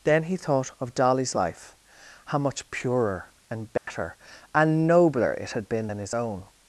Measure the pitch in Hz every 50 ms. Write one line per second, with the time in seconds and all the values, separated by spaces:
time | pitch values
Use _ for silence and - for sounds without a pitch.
0 | _ 156 151 160 160 165 185 180 - - 143 135 131 - - _ 131 120 - -
1 | 131 127 131 131 131 127 - 117 92 85 - - - - - _ _ _ - -
2 | - - - - _ - - 143 143 135 - - - _ - - - 127 123 127
3 | 117 104 95 87 - - _ _ _ _ 117 113 110 101 _ - _ - - -
4 | 90 82 - _ - - - - - _ - 151 156 160 156 160 160 160 170 175
5 | 175 165 135 123 104 76 - - 95 - - 127 104 _ 117 110 110 107 104 104
6 | 101 95 - 117 120 113 104 90 92 - _ _ _